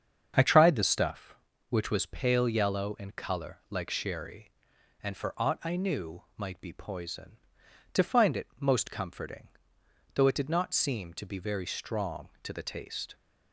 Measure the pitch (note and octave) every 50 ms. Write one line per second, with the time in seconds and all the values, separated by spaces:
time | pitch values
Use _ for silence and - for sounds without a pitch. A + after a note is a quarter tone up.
0 | _ _ _ _ _ _ - - C3 - - D#3 D#3+ F3 D3 A#2 G2 - - -
1 | F#2 D#2 - - - - - _ _ _ _ _ _ _ A#2+ A2 - - A2 F#2+
2 | - - - - - B2 B2 B2 B2 A#2+ A2 G#2+ G#2 G2+ G2 G2 G2 G#2 G#2 -
3 | G2+ F#2+ - - - - F#2 F2 E2 E2 F2+ _ _ _ G2+ F#2 E2+ - - -
4 | - G2+ F2 E2 D2+ - - - G#2+ - _ _ _ _ _ _ _ _ _ _
5 | - G2+ G2 - - F#2+ - - A2+ C3 D#3+ - - D#3+ F3 F3+ F#3+ G3 D#3 G#2+
6 | F2 D#2+ E2+ F2+ _ _ _ - G#2 F#2+ F2+ - - F2+ E2+ - - - G2 F2+
7 | F2 E2+ - - E2 - A2+ _ _ _ _ _ _ - - - _ _ _ -
8 | F3+ - - B3 A3 F3+ A#2+ G2 - _ - - C#3 C#3+ - - - - - -
9 | F#2+ F2 - - E2 D2+ - - - - _ _ _ _ _ _ _ _ _ _
10 | _ _ _ - C3+ C3+ B2+ - C3+ C#3+ D#3+ F3 F3+ - - - - D3 B2+ G#2+
11 | F2+ E2+ E2+ - G#2 F#2+ G#2 F#2 F2 G#2 G#2 G2 F2+ - - - - - A#2 G#2+
12 | G2+ F2 D#2+ D#2 - - _ _ - - - - - - - - - - - -
13 | - - - _ _ _ _ _ _ _